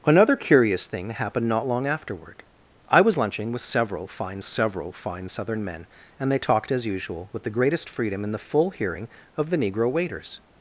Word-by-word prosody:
Another 195 - +8
curious 120 - +5
thing 100 +5 -7
happened 115 +1 -2
not 115 +3 0
long 125 +1 -1
afterward. 105 - -5 0.5
I - - +9
was - - +4
lunching 110 +2 -2
with 120 0 -4
several 115 -3 0
fine 95 +1 -8
several 110 -4 -1
fine 90 +1 -9
Southern 110 +3 -3
men, 85 -3 -9 0.3
and 135 0 -1
they 135 - +2
talked, 110 +1 +1
as 125 -3 0
usual, 95 -2 -6
with - - -8
the 120 - -4
greatest 130 +8 +1
freedom 105 -4 -4
in 105 - -4
the 110 - -4
full 155 - +1
hearing 100 - -5 0.3
of 150 0 -2
the 180 - +1
Negro 115 -2 0
waiters. 170 +3 -4
115 Hz, 190 wpm, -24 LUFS, 100-135 Hz, 0.5 s, I